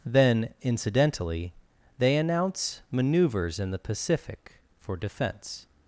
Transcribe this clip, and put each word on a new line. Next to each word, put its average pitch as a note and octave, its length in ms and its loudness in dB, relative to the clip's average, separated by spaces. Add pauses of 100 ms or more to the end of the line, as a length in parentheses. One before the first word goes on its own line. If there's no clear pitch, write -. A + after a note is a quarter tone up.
Then, A#2+ 440 4 (120)
incidentally, G#2 920 0 (460)
they C3 180 4
announce E3+ 640 -2 (100)
maneuvers B2+ 680 0
in F#2+ 120 -4
the F#2+ 80 -4
Pacific. - 760 -6 (360)
For F#2+ 80 -6
defense. - 680 -8 (200)